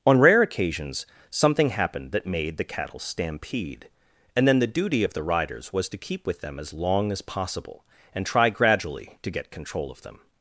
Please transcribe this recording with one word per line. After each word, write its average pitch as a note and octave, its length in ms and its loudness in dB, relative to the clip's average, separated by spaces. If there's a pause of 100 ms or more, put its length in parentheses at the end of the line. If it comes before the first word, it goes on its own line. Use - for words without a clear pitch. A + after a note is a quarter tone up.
On C3+ 140 8
rare F3+ 220 8
occasions E2 640 -2 (240)
something D3+ 400 4
happened D2+ 420 -4
that - 140 -4
made D#2+ 320 -4
the G2 60 -4
cattle C#2+ 360 -10
stampede, D#2+ 880 -8 (460)
and B2+ 120 4
then C3 120 6
the A#2+ 80 4
duty D3+ 360 0
of - 120 -2
the D#2+ 80 -4
riders D#2 520 -4
was F#2+ 160 -2
to G2+ 80 -10
keep - 300 -8
with F2+ 140 -6
them C#2+ 180 -10
as D#2 140 -12
long F#2+ 380 0
as F#2+ 100 -6
possible - 640 -8 (300)
and F#2+ 100 -2
try A#2 240 4
gradually F#2+ 760 0
to - 80 -6
get D2+ 200 -8
control D2 400 -8
of - 140 -18
them. - 160 -18 (220)